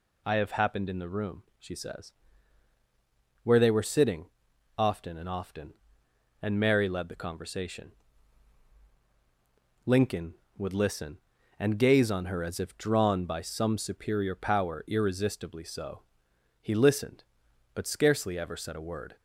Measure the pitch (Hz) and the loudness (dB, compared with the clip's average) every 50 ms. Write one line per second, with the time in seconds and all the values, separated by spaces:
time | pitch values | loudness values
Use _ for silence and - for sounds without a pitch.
0 | _ _ _ _ _ 104 107 107 104 - - - 107 104 - 104 98 90 92 92 | _ _ _ _ _ 0 0 0 0 0 0 0 0 0 0 -4 -4 -4 -4 -6
1 | 87 85 92 104 107 95 69 - _ _ _ _ - - 90 - - - - - | -8 -6 -4 -4 -4 -4 -8 -12 _ _ _ _ -14 -12 -12 -10 -10 -12 -12 -12
2 | - - _ _ _ - _ _ _ _ _ _ _ _ _ _ _ _ _ _ | -16 -20 _ _ _ -20 _ _ _ _ _ _ _ _ _ _ _ _ _ _
3 | _ _ _ _ _ _ _ _ _ 113 120 117 117 117 107 107 101 - - 147 | _ _ _ _ _ _ _ _ _ 6 6 8 8 6 6 2 0 2 2 4
4 | 143 117 92 78 85 _ _ _ _ _ _ _ _ _ _ - 110 107 95 - | 4 4 2 -4 -10 _ _ _ _ _ _ _ _ _ _ 0 0 0 0 -2
5 | - 87 82 80 82 90 92 92 - - _ 80 73 80 - _ _ _ _ _ | -10 -12 -10 -8 -8 -6 -6 -8 -8 -10 _ -14 -14 -14 -18 _ _ _ _ _
6 | _ _ _ _ _ _ _ _ - 107 104 104 107 110 107 104 101 95 90 90 | _ _ _ _ _ _ _ _ -4 -2 0 2 2 4 4 4 2 0 -2 -4
7 | 87 87 95 - - 87 82 82 85 - - 95 92 87 - - - - _ _ | -6 -8 -10 -10 -10 -10 -8 -10 -12 -10 -8 -8 -8 -8 -10 -14 -16 -18 _ _
8 | _ _ _ _ _ _ _ _ _ _ _ _ _ _ _ - - _ _ _ | _ _ _ _ _ _ _ _ _ _ _ _ _ _ _ -20 -20 _ _ _
9 | _ _ _ _ _ _ _ _ _ _ _ _ _ _ _ _ _ 120 123 127 | _ _ _ _ _ _ _ _ _ _ _ _ _ _ _ _ _ 4 6 6
10 | 131 123 - 87 85 82 87 _ _ _ _ - 98 95 92 98 101 98 - - | 6 4 2 -6 -6 -8 -12 _ _ _ _ -6 -6 -2 0 2 2 0 0 -4
11 | - 76 - - _ _ _ _ _ _ _ _ 101 107 107 104 127 127 139 135 | -10 -12 -12 -16 _ _ _ _ _ _ _ _ -2 -2 2 4 6 6 6 6
12 | 123 110 104 92 90 90 98 87 85 85 87 - 95 - - - - 110 110 110 | 6 4 0 -4 -4 -4 -4 -4 -4 -4 -4 -6 -6 -8 -8 -10 -2 0 2 4
13 | 110 107 98 92 90 85 87 85 90 - - - 113 110 110 101 - - 95 _ | 4 4 4 2 -2 -4 -6 -8 -8 -10 -4 -2 0 0 0 -2 -4 -8 -10 _
14 | - - 107 104 98 95 92 _ - - 104 101 95 85 80 76 - - 104 110 | -4 -4 -2 -2 -2 -2 -4 _ -2 0 0 0 0 -2 -6 -10 -8 -2 0 0
15 | 107 98 90 90 104 104 - _ - 82 82 82 82 - - 82 78 67 - - | 0 0 0 0 -4 -4 -4 _ -12 -12 -12 -14 -14 -12 -12 -10 -10 -12 -12 -16
16 | _ _ _ _ _ _ _ _ _ _ _ _ _ - 107 107 127 143 139 - | _ _ _ _ _ _ _ _ _ _ _ _ _ -2 2 6 6 6 6 4
17 | - - - - _ _ _ _ _ _ _ _ _ _ _ - 98 - - - | -8 -12 -14 -20 _ _ _ _ _ _ _ _ _ _ _ -8 -6 -6 -2 2
18 | 147 147 147 - - 98 87 87 85 - 82 - - - 78 80 80 85 85 76 | 4 4 4 2 -2 -6 -6 -6 -6 -8 -10 -10 -10 -10 -10 -10 -10 -10 -10 -10
19 | 58 - - _ | -12 -14 -16 _